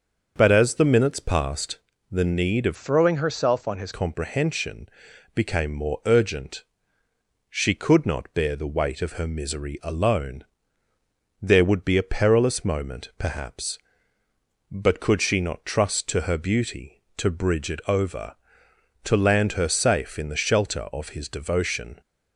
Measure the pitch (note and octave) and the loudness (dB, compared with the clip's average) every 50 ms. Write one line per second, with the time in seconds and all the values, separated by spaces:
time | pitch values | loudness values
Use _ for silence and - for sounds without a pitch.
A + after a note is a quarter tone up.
0 | _ _ _ _ _ _ _ - A2+ G2+ G2+ G#2+ A#2 B2 - - D#3 D3 B2+ A2+ | _ _ _ _ _ _ _ 4 6 6 8 6 6 4 2 2 4 6 6 4
1 | B2+ C#3+ - - _ - F2+ D#2+ C#2+ C#2 C#2+ - - - - _ _ _ _ _ | 4 2 -2 -4 _ -2 0 0 0 -2 -6 -8 -8 -10 -12 _ _ _ _ _
2 | _ _ F#2 F2+ F2+ F2 F2 F2 F2+ F2+ G2+ B2 A#2 F#2 F2+ - - - C#3 D#3 | _ _ -2 0 0 2 2 2 0 0 0 0 0 -2 -4 -4 -4 0 2 4
3 | E3 F3 E3+ C#3+ D3+ D#3+ - - - B2+ B2 B2 - - G2+ F#2 G2 F#2 - - | 4 4 2 0 -2 -4 -4 0 0 0 0 0 -2 -8 -6 -6 -8 -10 -6 -4
4 | F#2+ E2+ D#2+ - D#2+ - - C3+ D3+ E3 - - - B1 G#1+ A1 - - _ - | -4 -4 -2 -6 -8 -4 -2 -2 -2 -2 -2 -4 -8 -8 -10 -12 -18 -20 _ -20
5 | - - - - _ _ _ A2+ G#2+ - - E2+ D#2 D2 D2 D2 D2 D2+ D2 - | -20 -20 -20 -20 _ _ _ -2 -2 0 0 -2 -2 -2 -4 -4 -4 -4 -4 -2
6 | _ G#2 A#2 A#2+ A2+ - D#2+ C#2+ C2 - - - _ _ _ _ _ _ _ _ | _ 4 4 4 4 0 -6 -10 -10 -12 -16 -18 _ _ _ _ _ _ _ _
7 | _ _ _ _ _ _ _ _ _ _ - - - G#2+ F#2+ - - - D#3 E3 | _ _ _ _ _ _ _ _ _ _ -6 -2 0 0 -2 -2 4 4 4 4
8 | C#3+ G#2 D2+ B1+ - - _ E2+ D#2 D2 D2 C#2+ D2+ D2 D2 D#2+ D2+ D2 D2 - | 6 2 -4 -4 -6 -4 _ -2 0 0 -2 -4 -6 -4 -2 -2 -2 -2 -2 -4
9 | F2 E2 - - E2+ E2 D#2+ D#2 D2 C#2 D#2 D2 C#2+ C#2+ C#2+ - - E2 D#2+ D#2+ | -6 -6 -4 -6 -6 -4 -4 -6 -6 -6 -8 -8 -8 -8 -10 -8 -8 -8 -4 0
10 | F#2+ A2+ - E2 C#2 C2+ C2 C#2 - _ _ _ _ _ _ _ _ _ _ _ | 0 2 2 0 -2 -6 -10 -14 -18 _ _ _ _ _ _ _ _ _ _ _
11 | _ _ _ _ _ _ _ _ - F#2+ G2+ F#2 F2+ F#2 G#2 F2+ - G2 F#2 F#2 | _ _ _ _ _ _ _ _ 4 6 6 6 8 4 2 0 2 0 0 0
12 | F#2 _ - - G#2 G#2+ A2 A#2 B2 B2+ - - - - D#2+ D2 C#2+ C2+ C2 - | 0 _ -2 2 4 4 6 4 4 2 -2 -2 -4 -2 -4 -2 -6 -8 -10 -12
13 | - - _ _ - D#2+ - D#2 C#2 A#1+ _ - - - - _ _ _ _ _ | -14 -18 _ _ -4 -4 -4 -6 -10 -12 _ -10 -10 -10 -10 _ _ _ _ _
14 | _ _ _ _ _ _ _ _ _ _ _ _ _ _ - G2 G2+ G2+ - - | _ _ _ _ _ _ _ _ _ _ _ _ _ _ -14 0 2 2 2 2
15 | - - G#2+ F#2 - - G#2+ F#2+ F2+ E2+ - - _ - - A2+ G#2 F#2 - - | 2 2 2 2 2 0 0 0 0 -2 -4 -6 _ -2 0 0 2 2 0 -6
16 | - - - F#2+ D#2+ - F2 D#2+ D#2+ F#2 G#2 A#2+ A#2 - - C#2 B1 C2+ _ _ | -6 -2 -4 -2 0 0 -2 -2 0 0 0 0 0 -2 -8 -12 -14 -16 _ _
17 | _ _ _ - - G2 E2+ E2+ F#2 F#2 E2+ D#2 C#2 - D#2 D2 - - G2 G2 | _ _ _ -2 -2 -2 -2 0 0 0 0 0 -2 -6 -10 -6 -2 -2 0 0
18 | G2 F#2 - A1+ G#1+ G1+ - _ _ _ _ _ _ _ _ _ _ _ _ _ | 0 -2 -6 -10 -12 -12 -16 _ _ _ _ _ _ _ _ _ _ _ _ _
19 | - - A2+ G#2 G2 G2+ G2+ G#2 G#2 G2+ - G2 F2 D#2+ - - - B2+ G#2 D2+ | -2 0 2 4 6 4 4 4 2 0 0 -2 -2 0 0 2 2 2 2 2
20 | C2+ - - - D#2 D2 D2+ - - - A2+ G#2+ G2+ - - - A1 - - D2 | -2 -6 -8 -8 -8 -6 -6 -6 -2 2 2 2 2 0 -6 -8 -8 -8 -10 -10
21 | D2+ - - D#2 C#2+ - - D2+ C#2+ - E2+ F2+ F2 - - - A#1 A#1+ - - | -10 -10 -10 -12 -12 -10 -10 -10 -4 -2 -2 0 0 -2 -6 -8 -10 -14 -18 -20
22 | _ _ _ _ _ _ _ | _ _ _ _ _ _ _